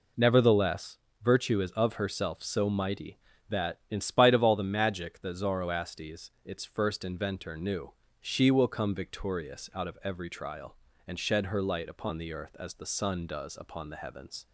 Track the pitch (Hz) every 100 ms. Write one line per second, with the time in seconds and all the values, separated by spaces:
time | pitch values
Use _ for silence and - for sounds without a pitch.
0 | _ - 120 127 117 104 92 87 - -
1 | _ _ 110 127 - 104 92 - 113 -
2 | 98 - 90 80 - 107 104 98 95 101
3 | - - _ _ _ 101 87 - _ 104
4 | - - 123 123 113 104 95 104 110 95
5 | 85 - 95 90 101 95 87 85 85 -
6 | 78 82 - _ - 95 - - 107 -
7 | 92 90 98 95 - 80 92 92 71 _
8 | _ _ - - 131 131 123 - 104 95
9 | - - 101 90 73 65 - 95 87 -
10 | 98 90 87 - 71 76 69 - _ _
11 | - 90 - 104 98 104 95 85 78 -
12 | 82 82 80 78 76 - 87 - - -
13 | 101 92 85 76 71 - - 82 78 80
14 | 71 67 69 - -